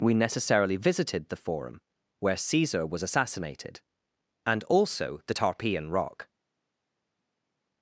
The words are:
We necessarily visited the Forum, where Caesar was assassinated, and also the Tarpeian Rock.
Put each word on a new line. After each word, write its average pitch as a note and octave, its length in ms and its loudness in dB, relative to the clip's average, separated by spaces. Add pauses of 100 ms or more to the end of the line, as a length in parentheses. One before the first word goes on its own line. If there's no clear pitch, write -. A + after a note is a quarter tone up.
We A2+ 140 4
necessarily A2 600 2
visited G#2+ 520 0
the - 60 -6
Forum, D2 440 -6 (400)
where F#2+ 160 2
Caesar A#2 520 0
was D#2+ 160 -4
assassinated, F#2 800 -4 (640)
and A2 160 0
also A#2 640 0
the A2+ 80 0
Tarpeian F#2 580 0
Rock. - 380 -2 (1500)